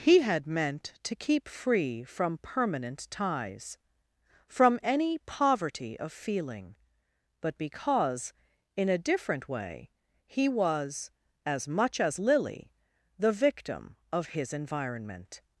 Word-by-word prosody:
He 350 +4 +11
had 170 - +1
meant 155 -2 -2
to 230 - -3
keep 295 +4 +1
free 150 - 0
from 165 +5 -2
permanent 150 - -2
ties, 150 - -4 0.7
from 245 -2 +7
any 315 +6 +2
poverty 165 - +1
of 155 +1 -6
feeling, 125 - -5 0.6
but 160 -1 -3
because, 150 - 0 0.4
in 195 -1 +1
a 185 - +5
different 340 - 0
way, - - -7 0.3
he 270 +1 +2
was, 155 - 0 0.3
as 145 -1 -1
much 220 - +1
as 150 - +2
Lily, 270 +10 +2 0.5
the 220 +2 +5
victim 280 +7 0 0.2
of 170 -1 -1
his 150 -4 -4
environment. 125 -11 -6
165 Hz, 120 wpm, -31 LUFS, -, 0.7 s, He